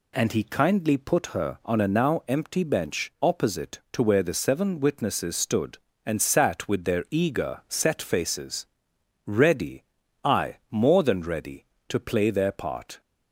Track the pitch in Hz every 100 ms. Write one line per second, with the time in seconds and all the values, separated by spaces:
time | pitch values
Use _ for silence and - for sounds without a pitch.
0 | _ - 113 110 104 - 151 202 156 139
1 | - 175 - 101 73 65 - 113 101 104
2 | 135 165 - 139 160 185 170 113 78 -
3 | - _ 151 175 120 85 69 - _ -
4 | 110 98 87 82 - 143 196 165 143 -
5 | 107 - 87 - - 107 67 - _ _
6 | - 107 - 156 131 - - 101 87 87
7 | - 151 170 104 71 - _ - 160 151
8 | - 98 82 - 67 - - _ _ _
9 | _ _ - 104 156 139 73 65 _ _
10 | _ _ 143 113 67 - _ 110 123 185
11 | 139 95 85 80 71 67 _ _ _ 117
12 | - 113 107 98 95 - 78 62 - -
13 | _ _ _